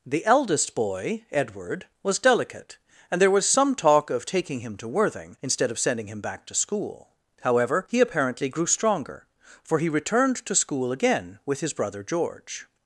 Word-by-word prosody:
The 145 +8 -3
eldest 235 - +4
boy, 100 - -3
Edward, 125 - -4 0.2
was 195 -1 0
delicate, 255 +3 +1 0.3
and 180 +1 -1
there 195 - +8
was 200 0 +4
some 270 0 +5
talk 150 -6 +5
of 120 - -3
taking 165 -9 -3
him 115 -3 -10
to 115 - -11
Worthing 115 - -2
instead - - +1
of - - -8
sending 115 -2 -1
him 105 0 -12
back - - -9
to - - -13
school; - - -3 0.3
however, 120 +9 +1
he 240 - 0
apparently 140 - +1
grew 160 +6 -3
stronger, 220 +4 0 0.3
for 160 - 0
he 165 +2 -1
returned 230 - +1
to 205 - -3
school 130 -7 +2
again 105 - 0
with 140 -1 -3
his 155 -4 -3
brother 100 0 -5
George. 100 - -5
150 Hz, 175 wpm, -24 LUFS, 120-200 Hz, 0.3 s, there